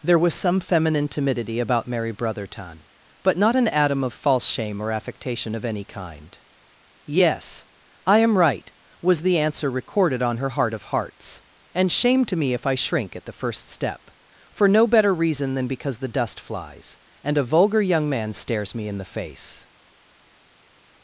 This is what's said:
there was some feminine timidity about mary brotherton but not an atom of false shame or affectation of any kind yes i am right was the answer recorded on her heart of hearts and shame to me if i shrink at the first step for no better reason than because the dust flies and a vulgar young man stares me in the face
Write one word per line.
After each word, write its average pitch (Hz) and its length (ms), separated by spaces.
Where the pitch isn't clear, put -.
there 170 160
was 165 140
some 185 260
feminine 156 500
timidity 117 500
about 120 280
mary 117 240
brotherton 98 720
but 175 160
not 214 180
an 254 120
atom 143 360
of 123 100
false 131 340
shame 107 340
or 110 100
affectation 110 640
of 107 80
any 107 220
kind 80 540
yes 151 600
i 214 140
am 226 180
right 139 340
was 170 180
the 180 160
answer 151 340
recorded 131 520
on 120 160
her 135 120
heart 120 220
of 107 120
hearts - 580
and 185 180
shame 254 340
to 180 100
me 135 180
if - 100
i 135 120
shrink 127 380
at - 120
the 113 120
first - 300
step - 420
for 202 180
no 220 180
better 208 280
reason 147 380
than 131 160
because 131 300
the 127 100
dust 120 320
flies 76 560
and 147 140
a 139 80
vulgar 196 380
young 160 260
man 110 240
stares 107 420
me 107 140
in 101 80
the 98 80
face - 640